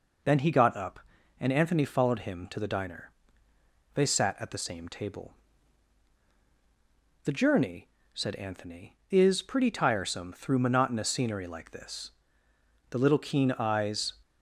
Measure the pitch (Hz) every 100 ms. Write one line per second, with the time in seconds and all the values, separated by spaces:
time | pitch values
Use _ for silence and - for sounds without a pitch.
0 | _ _ - 143 156 139 117 107 92 -
1 | - _ _ _ 127 135 165 170 135 -
2 | 123 117 - 87 90 - 104 98 92 85
3 | - _ _ _ _ _ _ _ _ -
4 | 143 - 101 - 113 101 - 85 85 -
5 | 104 98 - _ _ _ _ _ _ _
6 | _ _ _ _ _ _ _ _ _ _
7 | _ _ - 139 277 262 104 87 - _
8 | _ - 110 95 98 95 90 85 101 _
9 | _ 190 190 185 - 269 254 - 143 107
10 | 87 - 87 - - 131 123 127 127 117
11 | 104 - 120 101 87 82 - - - -
12 | - _ _ _ _ _ _ _ _ 120
13 | 139 147 - 147 131 127 110 107 104 104
14 | - - _ _